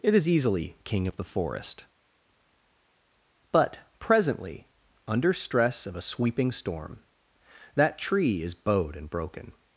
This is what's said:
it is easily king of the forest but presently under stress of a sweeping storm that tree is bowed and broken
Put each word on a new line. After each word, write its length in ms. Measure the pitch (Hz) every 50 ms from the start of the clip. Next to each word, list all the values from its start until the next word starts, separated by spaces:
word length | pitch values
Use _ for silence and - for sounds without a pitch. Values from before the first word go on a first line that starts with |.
it 140 | - 208 208
is 120 | 208 151
easily 500 | 165 175 156 127 117 98 87 80 - - _ _
king 240 | - 110 95 92
of 120 | 92 -
the 80 | - 101
forest 600 | - - 101 85 71 55 - - - - - - _ _ _ _ _ _ _ _ _ _ _ _ _ _ _ _ _ _ _ _ _ _ _ _ _ _ _ _ _ _ _ _ _
but 300 | - 165 147 - - - - _ _ _
presently 720 | - - 226 226 190 151 117 - 92 90 76 - - _ _ _ _ _ _ _ _ -
under 240 | 110 120 139 175
stress 540 | 185 - - - - 123 117 123 123 - -
of 100 | 98 95
a 60 | 107
sweeping 500 | - - - - 123 120 117 - 131 127
storm 520 | 123 - - 98 85 80 76 - - - _ _ _ _ _ _ _ _ _ _ - - - - _
that 240 | 143 143 156 - -
tree 440 | - - 196 202 180 131 101 82
is 120 | 80 87 87
bowed 420 | _ _ 107 104 98 85 76 76
and 140 | 76 76 76
broken 420 | - 85 82 78 - - - - - _ _ _ _